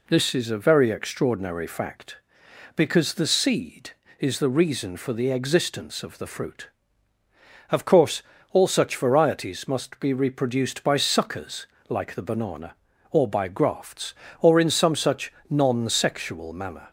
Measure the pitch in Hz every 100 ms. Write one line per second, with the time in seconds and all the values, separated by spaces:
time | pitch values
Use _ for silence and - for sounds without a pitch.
0 | _ 160 - 135 113 107 156 156 117 98
1 | - - 135 104 92 85 80 - 95 -
2 | - - _ _ - - - - 156 180
3 | 147 - 156 - 277 190 85 - - -
4 | _ _ 143 120 143 135 175 120 101 90
5 | - 113 131 131 131 165 - - - -
6 | 92 - 95 - 92 - - _ _ _
7 | _ _ _ _ - - _ 151 - 185
8 | 135 - - _ _ 185 185 - 143 -
9 | 131 139 151 98 101 90 - 131 - -
10 | 143 131 135 131 127 127 127 - - 143
11 | - - - - - - - _ _ 110
12 | 92 - 98 113 107 76 82 - _ _
13 | _ 165 120 104 92 98 139 - - -
14 | - - - - 170 165 165 - 170 143
15 | 151 127 - _ _ 147 135 120 113 -
16 | 143 - - 85 82 85 95 78 -